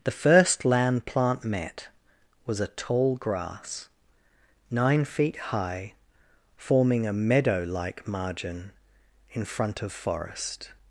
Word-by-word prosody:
The - - -1
first 180 +3 +6
land 125 -1 +3
plant 125 -2 0
met 100 -7 -6 0.6
was - - -3
a - - -1
tall 130 +1 0
grass, 95 -7 -6 0.8
nine 130 +5 +3
feet 150 +1 -1
high, 95 -1 -5 0.6
forming 125 -3 +3
a 105 - -2
meadow 110 -1 +2
like 90 +3 -7
margin 95 -1 -7 0.6
in - - -6
front 110 0 -4
of 100 - -6
forest. - - -6
115 Hz, 115 wpm, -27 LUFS, 95-130 Hz, 0.8 s, first